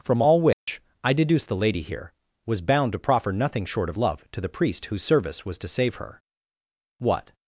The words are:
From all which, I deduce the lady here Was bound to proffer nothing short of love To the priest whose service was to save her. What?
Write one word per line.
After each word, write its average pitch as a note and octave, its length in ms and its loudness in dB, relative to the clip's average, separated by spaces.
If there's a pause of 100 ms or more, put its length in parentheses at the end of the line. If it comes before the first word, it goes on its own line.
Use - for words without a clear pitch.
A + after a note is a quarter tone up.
From B2 180 2
all D#3 200 6
which, - 400 0 (220)
I B2+ 100 2
deduce D#3 320 2
the G#2+ 100 -4
lady F#2+ 260 0
here C#2 300 -10 (360)
Was A2 140 -2
bound C3 300 0
to G2 80 -6
proffer A#2 320 0
nothing G#2+ 340 -2
short F2+ 240 -4
of E2+ 100 -8
love G2+ 340 -4
To - 100 -8
the F2+ 80 -4
priest - 380 -2
whose G2+ 160 -4
service A#2 420 0
was F#2 140 -4
to - 80 -6
save B2 280 0
her. - 260 -14 (800)
What? A2+ 320 -2 (160)